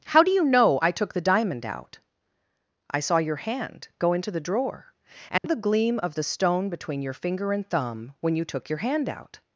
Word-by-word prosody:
"How 315 Hz, +1 st, +8 dB
do 375 Hz, -, +2 dB
you 380 Hz, -2 st, +4 dB
know 250 Hz, -, +6 dB
I 165 Hz, +1 st, +5 dB
took 210 Hz, +2 st, -3 dB
the 180 Hz, -1 st, -3 dB
Diamond 185 Hz, -, +2 dB
out?" 110 Hz, -, -9 dB, 0.9 s
"I 145 Hz, -, -1 dB
saw 165 Hz, +3 st, +3 dB
your 155 Hz, -1 st, 0 dB
hand 225 Hz, -, -6 dB
go 175 Hz, 0 st, +3 dB
into 180 Hz, +4 st, -2 dB
the 170 Hz, -, -3 dB
drawer. 250 Hz, -, -3 dB, 0.4 s
And -, -, -1 dB
the 330 Hz, -8 st, -1 dB
gleam 220 Hz, +2 st, +2 dB
of 175 Hz, -5 st, -3 dB
the 155 Hz, 0 st, -2 dB
stone 180 Hz, +4 st, +1 dB
between 150 Hz, -5 st, -6 dB
your 135 Hz, -1 st, -5 dB
finger 185 Hz, +6 st, -3 dB
and 200 Hz, 0 st, -2 dB
thumb, 125 Hz, -, -3 dB
when 165 Hz, 0 st, +1 dB
you 165 Hz, +1 st, -1 dB
took 135 Hz, -1 st, -7 dB
your 155 Hz, -, -2 dB
hand 280 Hz, -, -1 dB
out." -, -, -12 dB
180 Hz, 215 wpm, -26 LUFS, 155-225 Hz, 0.9 s, How